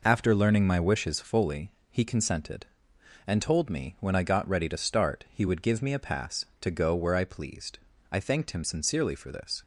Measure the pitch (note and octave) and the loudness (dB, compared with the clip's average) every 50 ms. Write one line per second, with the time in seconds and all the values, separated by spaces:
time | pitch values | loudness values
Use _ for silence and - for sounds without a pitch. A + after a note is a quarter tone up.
0 | - A2 A#2 - - A#2 A2 G2 G#2 G#2+ G#2+ G#2 G2 F#2 F2+ F2 E2+ F#2 G#2+ - | 4 4 2 4 4 4 4 6 6 6 6 6 6 4 4 4 4 2 2 2
1 | - E2+ D2+ - - - - A2+ G#2 D2+ D2 D2 E2+ G2+ _ _ _ _ _ - | 0 -4 -4 -6 -6 0 0 2 2 2 -2 -6 -8 -12 _ _ _ _ _ -2
2 | A#2 - - A2+ G#2 - F2+ D#2+ D2+ - - - - _ _ _ _ _ _ _ | -2 0 0 -2 0 0 -2 -2 -4 -8 -12 -14 -14 _ _ _ _ _ _ _
3 | _ - - - _ - G#2 G#2+ - - D#3 E3+ E3 - G#2+ C2+ C2 - - _ | _ -20 -20 -14 _ 0 0 0 2 2 2 2 2 0 -4 -6 -6 -8 -10 _
4 | - F#2+ F#2 F#2+ F2+ E2+ F#2+ F#2+ - - F#2+ F2 E2 D#2 - - - - - A2+ | -2 0 2 2 2 2 2 0 2 0 0 0 0 -2 -4 -4 -6 -2 0 2
5 | F#2+ D2+ - - - _ - - G#2 F#2 F#2 D#2+ - A2+ A2+ A2 C3+ C#3 C#3 C3+ | 2 2 0 -6 -14 _ -4 -2 0 0 0 0 0 0 0 0 0 -4 -4 -4
6 | - - D2 C2+ B1 - - - - _ _ _ - F#2+ E2+ E2+ E2+ D#2+ E2+ F2 | -4 -6 -6 -6 -6 -8 -8 -10 -10 _ _ _ -6 -4 0 2 2 2 2 2
7 | E2 F2 F2+ F#2 F#2 - - - D2+ C#2 C#2 C#2 - - - - _ _ _ _ | 0 0 0 0 0 -2 -6 -10 -10 -10 -10 -14 -14 -14 -16 -16 _ _ _ _
8 | _ _ E2 F#2+ - - C3 D#3 D#3+ - - F2 D2+ - - D#2+ D2 - - D#3+ | _ _ -4 -4 -2 0 -2 -2 -2 -4 -6 -6 -6 -4 -6 -4 -4 -2 -2 0
9 | D3+ G2 C#2 - - C2+ - - - - - - - | -2 -2 -4 -6 -10 -12 -12 -12 -10 -10 -12 -10 -10